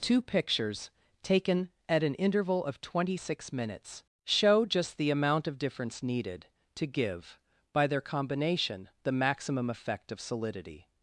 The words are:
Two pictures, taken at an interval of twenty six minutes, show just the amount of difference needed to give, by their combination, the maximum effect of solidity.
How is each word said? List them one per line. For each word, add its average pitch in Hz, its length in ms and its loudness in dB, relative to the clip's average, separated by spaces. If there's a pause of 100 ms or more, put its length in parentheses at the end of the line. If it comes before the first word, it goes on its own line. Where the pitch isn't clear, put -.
Two 247 220 2
pictures, - 640 -2 (320)
taken 185 480 2 (180)
at 160 140 4
an 147 140 2
interval 185 500 0
of 143 160 -6
twenty 180 340 -2
six - 380 -6
minutes, 113 540 -8 (180)
show 214 420 4
just 180 320 -2
the 147 140 2
amount 147 340 2
of 139 140 -4
difference 127 420 -4
needed 113 460 -4 (280)
to 160 120 -2
give, 107 540 -4 (320)
by 147 120 6
their 139 160 0
combination, 139 880 -2 (140)
the 135 80 0
maximum 131 580 0
effect 110 440 -6
of 101 80 -10
solidity. 95 680 -6 (160)